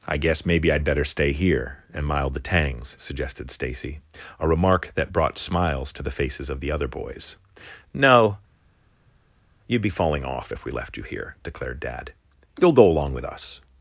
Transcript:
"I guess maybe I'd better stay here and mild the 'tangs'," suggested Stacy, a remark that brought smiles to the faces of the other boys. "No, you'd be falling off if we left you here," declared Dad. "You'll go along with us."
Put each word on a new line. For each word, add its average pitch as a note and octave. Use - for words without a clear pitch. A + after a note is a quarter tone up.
"I D#2+
guess D#2+
maybe D#2+
I'd D2
better C#2+
stay C#2+
here C#2+
and D2
mild C#2+
the C#2
'tangs'," C2+
suggested -
Stacy, C2
a D#2+
remark F2+
that -
brought D#2+
smiles D#2+
to -
the C2+
faces C#2
of C2+
the C#2
other D2
boys. -
"No, A#2+
you'd A#2
be G2+
falling D2+
off C2
if -
we A#1+
left A#1+
you A1
here," -
declared C2
Dad. B1
"You'll F3
go A#2+
along D2+
with B1+
us." -